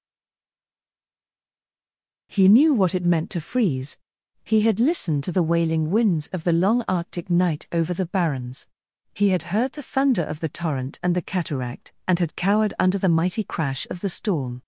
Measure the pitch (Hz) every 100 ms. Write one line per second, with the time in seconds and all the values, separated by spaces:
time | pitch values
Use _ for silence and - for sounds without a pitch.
0 | _ _ _ _ _ _ _ _ _ _
1 | _ _ _ _ _ _ _ _ _ _
2 | _ _ _ - 190 220 311 247 185 180
3 | 175 170 160 170 - 254 208 131 135 -
4 | _ _ _ _ - 220 220 202 254 349
5 | - 143 139 175 160 170 165 160 156 202
6 | 226 160 - 175 175 170 185 247 214 180
7 | 170 180 170 175 180 151 - 170 165 175
8 | 175 190 170 131 123 127 - _ _ _
9 | _ - 202 185 - 202 262 - - -
10 | 277 196 156 156 160 - 165 135 127 -
11 | 180 175 - 190 - 135 123 123 - _
12 | - 175 170 - 185 208 214 - 185 185
13 | 180 160 180 - - - 143 135 - 180
14 | 196 - - 165 127 123